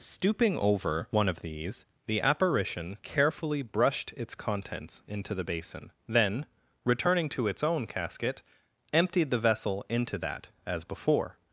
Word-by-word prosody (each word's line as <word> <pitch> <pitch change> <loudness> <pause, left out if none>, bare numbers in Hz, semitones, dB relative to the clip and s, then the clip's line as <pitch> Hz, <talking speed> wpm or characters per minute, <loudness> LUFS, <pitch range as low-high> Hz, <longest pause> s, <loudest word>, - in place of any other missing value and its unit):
Stooping 215 +1 +2
over 95 -6 +1
one 105 -3 +4
of 90 -2 -4
these, 80 +7 -7 0.2
the 110 -1 +1
apparition 105 - +2
carefully 150 0 +2
brushed 115 -6 +1
its - - -6
contents 100 -2 -6
into 105 +1 -5
the 95 - -2
basin, 85 -2 -6 0.2
then 115 +3 +3 0.4
returning 165 +8 +3
to 125 -6 -1
its 105 - -1
own 155 -5 +1
casket, - - -4 0.5
emptied 170 -1 +4
the 125 - +2
vessel 110 -3 +1
into 120 +1 0
that, - - -5 0.2
as - - -4
before. - - 0
115 Hz, 140 wpm, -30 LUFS, 100-150 Hz, 0.5 s, one